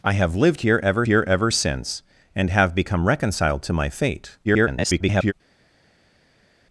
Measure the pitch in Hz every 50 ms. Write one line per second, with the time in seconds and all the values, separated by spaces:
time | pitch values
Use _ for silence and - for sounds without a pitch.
0 | - 98 101 101 95 82 82 95 139 175 160 - - 110 113 113 - 98 95 113
1 | 120 117 104 110 98 - 95 90 110 113 113 - - 82 67 64 60 - - -
2 | _ _ _ _ _ _ _ 98 95 90 92 104 95 90 85 95 87 - 95 87
3 | 82 98 143 147 - 107 90 - 82 76 71 71 - - 87 80 71 71 - -
4 | 151 135 80 - - - - _ _ 104 104 110 110 - 135 - 98 - 92 85
5 | 98 92 104 98 - 101 - _ _ _ _ _ _ _ _ _ _ _ _ _
6 | _ _ _ _ _ _ _ _ _ _ _ _ _ _